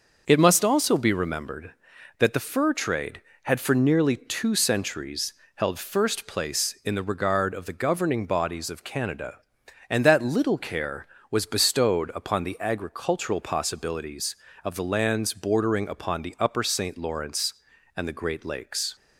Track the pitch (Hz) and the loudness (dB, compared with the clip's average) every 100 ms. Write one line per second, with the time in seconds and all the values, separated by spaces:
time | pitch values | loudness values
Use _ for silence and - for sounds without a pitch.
0 | _ _ - 147 170 175 - 285 - 180 | _ _ 4 8 8 8 4 2 4 4
1 | 117 95 87 78 71 71 90 _ - - | 4 2 0 -2 -6 -10 -12 _ -20 -20
2 | - _ 113 127 - 262 302 294 - 80 | -20 _ 2 2 -2 0 0 0 -2 -2
3 | 71 - _ - - 127 - 131 135 160 | -4 -10 _ -14 -2 0 2 4 6 4
4 | 147 123 - - 226 214 - 104 98 80 | 4 0 -4 -4 -2 0 2 2 -2 -8
5 | 69 73 - - _ - 98 87 - 196 | -10 -6 -8 -8 _ -4 -2 -2 -6 -2
6 | 220 - - - 76 69 - - - 101 | -2 -2 -6 -6 -4 -2 -4 -4 -4 -4
7 | 95 95 98 98 95 98 90 85 131 175 | -4 -2 0 2 0 -4 -10 -4 -2 0
8 | 175 120 92 92 85 85 82 82 - 135 | 0 -2 0 0 0 -4 -8 -10 -8 -4
9 | 113 71 65 - _ _ - - - 120 | -4 -4 -10 -12 _ _ -20 -20 -2 4
10 | 127 156 120 180 285 175 - 85 73 69 | 6 6 4 0 0 -2 -2 -4 -4 -6
11 | - - _ 107 - 107 - - 120 90 | -14 -20 _ -2 0 0 2 4 4 4
12 | 80 - - 101 90 - 104 110 92 - | 0 -8 -2 -2 -2 -4 -4 -4 -6 -6
13 | - 180 - 92 - 80 - 78 82 82 | -2 -2 -2 -4 0 -2 -2 -4 -6 -6
14 | 76 71 - - - - 98 90 90 104 | -8 -6 -8 -8 -20 -8 -8 -4 -2 0
15 | 110 110 107 98 101 110 110 104 101 80 | 2 0 -2 -4 0 2 2 0 -2 -6
16 | - 82 82 - 117 120 113 - 92 85 | -4 -4 -6 -2 -2 0 -2 -2 -4 -4
17 | 85 80 76 - - - _ _ _ - | -6 -4 -6 -4 -6 -6 _ _ _ -6
18 | 85 78 85 80 78 69 - - - - | -6 -4 -4 -4 -6 -8 -8 -6 -6 -10
19 | _ | _